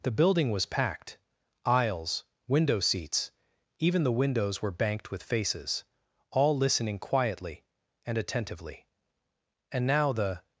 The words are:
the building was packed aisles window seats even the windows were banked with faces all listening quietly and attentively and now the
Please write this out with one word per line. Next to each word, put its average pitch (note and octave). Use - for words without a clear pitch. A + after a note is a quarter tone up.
the B2+
building D#3+
was G2+
packed -
aisles A2+
window C3+
seats -
even F3
the B2
windows A#2
were G#2
banked G#2
with F#2
faces G2
all C#3+
listening A#2+
quietly F#2+
and A#2
attentively F#2
and B2
now C#3+
the G2